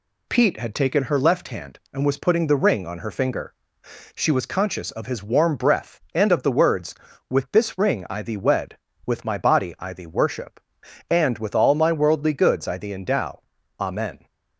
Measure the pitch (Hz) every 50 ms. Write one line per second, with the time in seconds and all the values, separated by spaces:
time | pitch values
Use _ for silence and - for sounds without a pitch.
0 | _ _ _ _ _ _ - - 240 196 - - 117 117 - - 139 135 - 143
1 | 131 - 151 135 135 160 180 175 - - 127 90 71 69 - - _ _ - 139
2 | 143 147 135 - - 180 170 170 170 147 147 135 156 208 151 101 90 80 87 87
3 | 98 110 - - 131 131 113 92 76 - _ _ _ _ _ _ _ - - -
4 | - - _ - - - 139 127 - - - 185 208 208 - 113 90 - - 113
5 | 104 117 131 110 101 104 113 143 165 170 151 - 127 139 139 80 - - - _
6 | - _ _ 160 202 214 180 143 - 147 120 131 165 143 107 92 87 - - _
7 | - - - _ _ _ 127 135 131 _ - 208 226 - - - 202 208 131 98
8 | 92 - - 107 98 117 110 101 98 135 143 98 71 - - _ _ _ _ _
9 | - - 120 - - 117 104 98 - 123 151 143 101 87 80 _ 92 95 92 85
10 | 87 82 82 107 143 151 - - - - _ - _ _ _ _ - - - -
11 | _ _ 170 175 165 131 117 - 110 101 - 110 113 135 147 151 156 165 165 151
12 | 147 151 156 147 143 156 151 - 185 156 101 85 - - 92 95 104 101 98 95
13 | 95 85 131 131 92 69 67 _ _ _ _ _ _ _ _ - 101 95 92 101
14 | 110 92 69 65 _ _ _ _ _ _ _